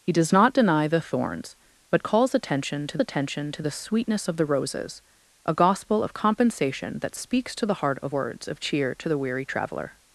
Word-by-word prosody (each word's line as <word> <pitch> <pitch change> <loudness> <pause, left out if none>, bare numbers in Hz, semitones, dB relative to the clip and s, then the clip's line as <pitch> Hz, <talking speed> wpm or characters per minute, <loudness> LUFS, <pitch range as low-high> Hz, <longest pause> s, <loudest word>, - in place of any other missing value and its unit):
He 180 - +2
does 165 -2 +3
not 240 +8 +8
deny 165 - +5
the 165 +1 +2
thorns, - - -5 0.3
but - - +2
calls 245 +5 +3
attention 145 - -1
to - - -7
attention 145 - -2
to 160 - -8
the 150 -1 -3
sweetness 220 - -2
of 175 - -2
the 165 - +3
roses 145 -2 -3 0.4
a 165 - +1
gospel 195 +5 +3
of - - -4
compensation 215 - +1
that - - -6
speaks 255 +1 -2
to - - -2
the 205 -3 +1
heart 140 -5 -1
of 140 +1 -5
words 140 -2 -4
of - - -8
cheer 140 -5 -1
to 165 - -6
the 150 -2 +1
weary 130 0 -3
traveler. - - -6
165 Hz, 200 wpm, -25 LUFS, 145-215 Hz, 0.4 s, not